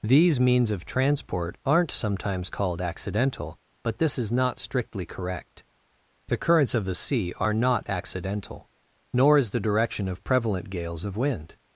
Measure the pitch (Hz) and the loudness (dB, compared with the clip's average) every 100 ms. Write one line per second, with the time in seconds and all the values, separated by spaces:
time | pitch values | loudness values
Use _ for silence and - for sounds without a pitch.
0 | 107 139 175 131 127 123 113 98 - 127 | 4 6 6 4 4 4 2 0 -2 0
1 | 135 147 - 92 85 - 131 160 175 - | 2 0 -2 -4 -4 -4 0 2 2 -2
2 | 110 98 104 95 90 - 98 87 90 - | -2 -2 -2 -2 -4 -2 -2 0 -4 -4
3 | - 95 135 - 80 - _ _ 117 - | -2 0 0 -2 -10 -10 _ _ -6 0
4 | 165 - 107 120 127 - - 127 117 101 | 0 0 0 0 0 -2 -4 -4 -4 -8
5 | 87 - 90 90 - - _ _ _ _ | -8 -6 -4 -6 -8 -20 _ _ _ _
6 | _ _ - 117 - 170 131 120 95 90 | _ _ -6 -4 2 4 4 0 0 0
7 | - 131 87 - 107 110 123 120 - 92 | 2 0 -2 -2 0 2 2 0 -2 -4
8 | - 95 95 104 - - _ _ _ _ | -4 -4 -4 -4 -6 -14 _ _ _ _
9 | _ 120 139 147 113 120 107 104 117 - | _ 2 4 4 2 -2 0 0 0 -2
10 | 95 92 - 127 113 92 - 92 85 85 | -4 -4 0 0 0 -2 -4 -6 -4 -4
11 | 98 98 143 101 78 - _ | -4 -2 -2 -2 -8 -18 _